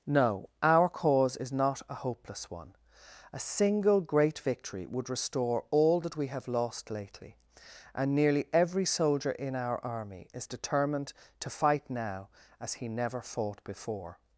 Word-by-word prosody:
No, 120 -9 +3
our 165 +3 +8
cause 135 -6 +3
is 130 +1 -7
not 135 0 +1
a - - -8
hopeless 125 -3 -7
one. - - -14 0.6
A - - -9
single 205 0 +3
great 150 -1 +3
victory 100 -8 -4
would 125 +1 -5
restore 125 -2 -1
all 155 +3 +6
that 170 0 -6
we 145 -2 -2
have 130 -1 -8
lost 120 -2 -3
lately, 105 -3 -11 0.6
and 135 +1 0
nearly 145 -1 +4
every 180 +3 +4
soldier 145 -5 +2
in 135 +1 -5
our 120 -1 -3
army 110 -8 -8
is - - -8
determined 140 0 -1 0.3
to - - -5
fight 145 -1 +1
now 105 -6 -6 0.3
as - - -5
he 120 - -8
never 120 +2 -3
fought 105 -3 -6
before. 100 -3 -9
135 Hz, 155 wpm, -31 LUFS, 120-150 Hz, 0.6 s, our